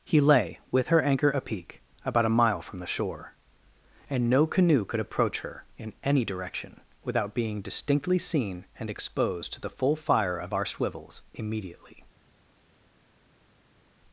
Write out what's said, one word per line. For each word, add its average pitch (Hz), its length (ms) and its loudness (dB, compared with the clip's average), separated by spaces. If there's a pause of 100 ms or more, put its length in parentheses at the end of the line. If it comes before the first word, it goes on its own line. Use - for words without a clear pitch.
He - 160 4
lay, 135 400 4 (120)
with 127 160 2
her 165 140 4
anchor 139 300 2
apeak, 113 500 -6 (220)
about 117 220 2
a 113 100 2
mile 113 260 2
from - 180 -10
the 90 80 -8
shore, - 480 -6 (720)
and 123 200 0
no 135 180 4
canoe 160 360 4
could - 160 -4
approach - 420 0
her 76 240 -12 (120)
in 107 160 -10 (100)
any 139 220 2
direction 92 560 -8 (220)
without 110 320 -2
being 110 260 -2
distinctly 143 580 0
seen 98 460 -2 (120)
and 110 120 -6
exposed 101 640 -4
to - 80 -12
the 101 80 -6
full 143 260 0
fire 104 420 0
of 90 160 -6
our 101 120 0
swivels 85 560 -4 (120)
immediately. 107 680 -8 (2000)